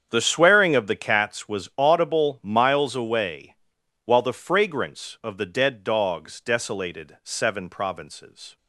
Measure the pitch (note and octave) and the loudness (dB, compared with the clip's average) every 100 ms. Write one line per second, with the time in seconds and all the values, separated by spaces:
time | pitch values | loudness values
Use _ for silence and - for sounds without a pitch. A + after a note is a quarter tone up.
0 | _ A#2 - - E3+ G#3 F#3 C3 G#2 G#2 | _ -2 0 6 8 8 6 2 0 -6
1 | - G#2+ G#2+ - - G#2 F2+ - C#3+ E3 | 0 0 0 -6 -8 -8 -6 0 2 4
2 | E3+ D#3+ D3 C3 G2 A2 C3 C#3+ C#3+ B2 | 2 0 0 -4 -2 2 4 2 -2 -4
3 | A#2 A2+ F#2+ D2 - _ _ _ _ _ | -2 -2 -2 -6 -16 _ _ _ _ _
4 | - A#2+ B2+ - - F#3 G#3+ C#3+ E2+ C2+ | 2 2 2 -8 -2 0 0 -2 -6 -8
5 | - - A2+ F#2+ G2+ G#2 C3+ A#2 F#2+ A2 | -18 -12 -12 -8 -6 0 -2 -2 -2 0
6 | G2 E2 D#2 - - A#2+ - G2+ F2+ E2 | 0 -4 -10 -14 -2 -2 -2 -6 -8 -10
7 | D2+ - - - A#2 G2+ F2 - F#2+ E2+ | -18 -20 -12 -4 -2 -2 -12 -6 -6 -6
8 | D2 - - _ - _ | -14 -20 -20 _ -20 _